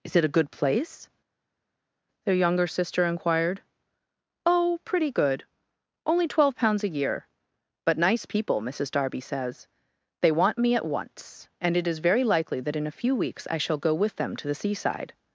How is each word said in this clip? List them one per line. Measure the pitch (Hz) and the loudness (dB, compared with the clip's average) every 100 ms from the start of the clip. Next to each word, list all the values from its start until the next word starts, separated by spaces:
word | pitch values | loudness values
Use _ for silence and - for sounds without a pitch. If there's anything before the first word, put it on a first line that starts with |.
"Is | - | 2
it | 175 | 2
a | 156 | 2
good | 165 147 | 0 0
place?" | - 143 180 330 - - _ _ _ _ _ _ _ _ _ _ _ | -2 0 0 -4 -12 -20 _ _ _ _ _ _ _ _ _ _ _
their | - | 0
younger | 185 175 180 | 2 2 2
sister | 175 - 175 - | 0 -2 -2 0
inquired. | 175 170 170 165 165 190 _ _ _ _ _ _ _ _ | 0 0 0 0 0 -4 _ _ _ _ _ _ _ _
"Oh, | - 349 349 339 | 0 2 2 -2
pretty | - 359 311 | -2 -2 0
good. | 247 143 135 - _ _ _ _ _ | 0 0 -2 -8 _ _ _ _ _
Only | - 349 339 | -2 0 2
twelve | - 285 | 4 2
pounds | 254 220 208 | 4 0 2
a | 202 | -2
year, | 151 135 95 - _ _ _ _ _ | -2 -2 -4 -8 _ _ _ _ _
but | - 156 | -2 2
nice | 175 226 | 2 0
people, | - 208 - 113 | 0 -4 0 -2
Missus | 113 - 139 | -2 -6 -2
Darby | 143 135 127 | 0 -2 -4
says. | - 139 127 - - _ _ _ _ _ | -6 -4 -4 -8 -20 _ _ _ _ _
They | 170 | 2
want | 156 190 226 | 4 2 2
me | 240 | 0
at | 240 | 0
once, | 160 131 85 - - - - _ | 0 -4 -6 -16 -20 -20 -20 _
and | 175 | 0
it | 175 170 | 0 0
is | 160 | 0
very | 170 226 | 2 2
likely | 247 170 160 131 | 2 2 0 -4
that | 127 151 | -2 -4
in | 151 | -4
a | - | -2
few | 240 262 | -2 0
weeks | 143 - - | -2 -4 -6
I | 160 | -4
shall | - 151 | -2 0
go | 160 156 | 0 0
with | 214 - | -2 -2
them | 120 101 | -4 -4
to | 143 | -4
the | 143 | -2
seaside." | 202 208 - 71 - _ _ | -2 -2 -2 -4 -10 _ _